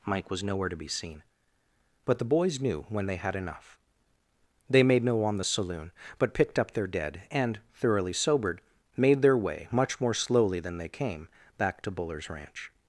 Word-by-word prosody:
Mike 95 -1 -3
was 95 0 -3
nowhere 95 -2 -2
to 90 - -7
be 75 -2 -12
seen. 80 0 -6 0.8
But - - +2
the 120 - -2
boys 160 +3 +2
knew 130 - -2
when 105 -3 -3
they 95 -1 -3
had 95 +2 -4
enough. 90 -5 -9 0.9
They 130 0 +8
made 125 -2 +5
no 115 -3 +2
on 105 -1 0
the 95 - -4
saloon, 90 -5 -2 0.3
but - - +1
picked - - +2
up - - +1
their - - -2
dead, 75 +5 -5
and, 125 -7 -1 0.2
thoroughly 100 -7 +1
sobered, 145 -8 +1 0.3
made 135 +2 +5
their 135 -2 +7
way, 100 -5 -4
much 130 +2 +1
more 120 -3 +1
slowly 105 -7 +3
than 85 0 -8
they 85 -1 -8
came, 90 - -6 0.3
back - - -1
to - - -5
Buller's 90 -3 -8
ranch. - - -12
100 Hz, 190 wpm, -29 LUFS, 90-125 Hz, 0.9 s, They